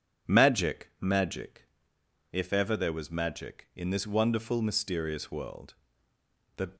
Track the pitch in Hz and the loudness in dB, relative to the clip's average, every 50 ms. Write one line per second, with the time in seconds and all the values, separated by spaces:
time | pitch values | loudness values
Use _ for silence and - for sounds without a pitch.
0 | _ _ _ _ _ - 95 110 131 143 127 101 90 78 - - - _ _ _ | _ _ _ _ _ 4 6 8 8 8 6 2 0 -2 -2 -4 -12 _ _ _
1 | 92 92 98 98 95 85 - - 57 - _ - _ _ _ _ _ _ _ _ | -2 2 2 2 2 0 -4 -10 -12 -12 _ -20 _ _ _ _ _ _ _ _
2 | _ _ _ _ _ _ - 92 90 - 98 98 98 98 110 95 92 85 80 80 | _ _ _ _ _ _ -4 -4 -2 0 0 0 2 0 0 0 0 -2 -2 -2
3 | 78 71 82 82 82 82 78 - 73 55 - - - _ _ - 87 90 95 98 | -6 -4 -4 -2 -2 -2 -4 -6 -12 -12 -14 -16 -20 _ _ -6 -4 -2 -2 -2
4 | - 107 101 110 110 120 113 110 113 - 120 120 110 107 98 - - - 90 82 | -2 0 2 2 2 4 2 0 -2 -2 -2 0 0 0 0 -2 -2 -2 -2 -2
5 | 80 78 78 73 - - 80 76 67 53 50 50 - - - _ _ _ _ _ | -2 -2 -4 -6 -6 -6 -6 -6 -6 -8 -10 -14 -16 -18 -20 _ _ _ _ _
6 | _ _ _ _ _ _ _ _ _ _ _ - 95 90 - | _ _ _ _ _ _ _ _ _ _ _ -6 -6 -6 -4